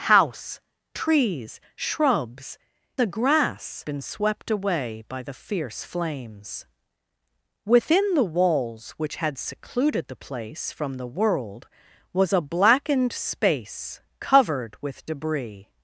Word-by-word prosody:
House, - - +5 0.3
trees, 225 - +1
shrubs, 135 - 0 0.4
the 250 -3 +3
grass 260 - +1
been 145 -2 -5
swept 210 +8 -2
away 165 - -1
by 130 0 -6
the 135 +1 -9
fierce 155 - -5
flames. 130 -12 -6 1.0
Within 330 - +5
the 280 -6 +5
walls 155 - 0
which 155 -1 -3
had 155 -5 -2
secluded 285 - -2
the - - -10
place 125 +2 -7
from 140 -3 -5
the 125 -1 -6
world 135 - -1 0.5
was 190 0 +3
a 185 -3 +4
blackened 245 - +4
space - - -2 0.2
covered 150 - +4
with 145 -2 -7
debris. 140 -10 -5
160 Hz, 115 wpm, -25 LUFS, -, 1.0 s, House